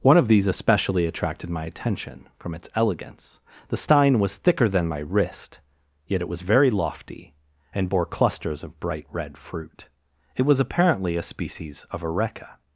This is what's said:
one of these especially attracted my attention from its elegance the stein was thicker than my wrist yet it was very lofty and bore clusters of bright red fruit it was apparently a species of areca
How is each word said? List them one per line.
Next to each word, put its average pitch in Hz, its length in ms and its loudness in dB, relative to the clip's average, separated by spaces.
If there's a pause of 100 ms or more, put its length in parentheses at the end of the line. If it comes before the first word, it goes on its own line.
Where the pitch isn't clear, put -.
one 143 160 6
of 139 100 4
these 104 200 6
especially 95 580 2
attracted 82 440 -4
my 80 160 -6
attention - 640 -6 (120)
from 82 160 -8
its - 180 -14
elegance - 680 -4 (280)
the - 100 -2
stein 139 420 4
was 98 180 0
thicker 170 300 2
than 92 200 2
my 80 100 -4
wrist 85 640 -4 (480)
yet 92 140 -2
it 87 60 -4
was 85 140 -6
very 120 300 4
lofty - 640 -6 (360)
and 95 160 -2
bore 90 200 0
clusters 85 560 -2
of 80 160 -16
bright 78 320 -6
red 73 260 -8
fruit - 520 -10 (460)
it - 60 -2
was 135 180 4
apparently 113 580 0
a 85 40 0
species - 680 -8
of 85 120 -8
areca 87 540 -4 (180)